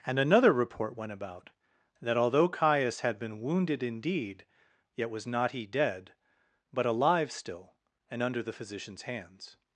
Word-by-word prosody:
And 130 Hz, +1 st, -2 dB
another 195 Hz, -, +8 dB
report 120 Hz, -2 st, -2 dB
went 110 Hz, -1 st, -8 dB
about, 95 Hz, -3 st, -12 dB, 0.5 s
that 115 Hz, 0 st, 0 dB
although 140 Hz, +8 st, +5 dB
Caius 145 Hz, -8 st, +2 dB
had 120 Hz, -4 st, -1 dB
been 110 Hz, -2 st, -9 dB
wounded 155 Hz, 0 st, 0 dB
indeed, 115 Hz, -, -4 dB, 0.5 s
yet 115 Hz, -1 st, -3 dB
was 110 Hz, +1 st, -9 dB
not 120 Hz, 0 st, 0 dB
he 125 Hz, -5 st, -7 dB
dead, 100 Hz, -6 st, -1 dB, 0.6 s
but 125 Hz, -, 0 dB
alive 145 Hz, +8 st, +3 dB
still, -, -, -11 dB, 0.4 s
and 120 Hz, +1 st, -4 dB
under 125 Hz, -1 st, -1 dB
the 115 Hz, 0 st, -8 dB
physician's 100 Hz, -3 st, -11 dB
hands. 95 Hz, -6 st, -11 dB
120 Hz, 155 wpm, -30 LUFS, 110-135 Hz, 0.6 s, another